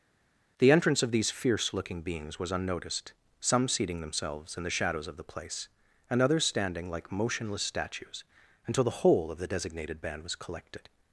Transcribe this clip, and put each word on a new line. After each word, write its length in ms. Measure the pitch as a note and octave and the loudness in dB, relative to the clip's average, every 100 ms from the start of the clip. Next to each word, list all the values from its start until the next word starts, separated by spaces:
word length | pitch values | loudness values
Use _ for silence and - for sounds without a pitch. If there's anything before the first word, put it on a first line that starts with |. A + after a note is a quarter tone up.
| _ _ _ _ _ _ | _ _ _ _ _ _
The 140 | B2 | 8
entrance 300 | D#3+ E3+ C#3 | 8 6 2
of 100 | B2 | 2
these 180 | A2+ G#2 | 2 0
fierce 440 | - C3+ G#2 - | 0 2 2 0
looking 280 | G2 - F2 | -4 -4 -6
beings 360 | E2 E2 D2+ - | -6 -6 -8 -6
was 120 | F2 | -2
unnoticed: 640 | F#2 F#2 E2+ - - - _ _ _ | -2 0 -2 -4 -8 -10 _ _ _
some 280 | - B2 B2+ | 2 4 4
seating 340 | - F#2+ E2+ | 0 -2 -2
themselves 540 | D#2 - E2+ D2 D#2 - | -6 -6 -6 -6 -10 -6
in 60 | |
the 80 | F2 | -4
shadows 380 | - F#2 E2 D#2 | 0 0 0 -6
of 100 | D#2 | -12
the 60 | |
place, 440 | - F2+ D#2 - - _ _ _ _ | -12 -12 -10 -10 -12 _ _ _ _
and 100 | A#2+ | 2
others 240 | C3 D#3+ - | 4 4 2
standing 460 | A#2 F#2+ E2+ F2 | 0 -2 -4 -6
like 200 | E2+ - | -8 -6
motionless 520 | G2 A#2 - A2 G2+ | -2 -2 -2 -4 -4
statues, 600 | - F2 D#2 - - - - _ _ _ - | -4 -4 -6 -10 -12 -16 -18 _ _ _ -2
until 160 | A#2+ | 2
the 180 | A#2 - | 2 4
whole 300 | F#3 A#2+ D#2+ | 6 6 2
of 80 | E2 | -6
the 80 | F2+ | -4
designated 520 | F#2+ F2 E2 D#2 D#2+ | -2 -4 -6 -8 -6
band 220 | E2 D2+ | -8 -8
was 140 | E2 - | -10 -10
collected. 540 | - E2 _ - - _ _ | -8 -10 _ -18 -18 _ _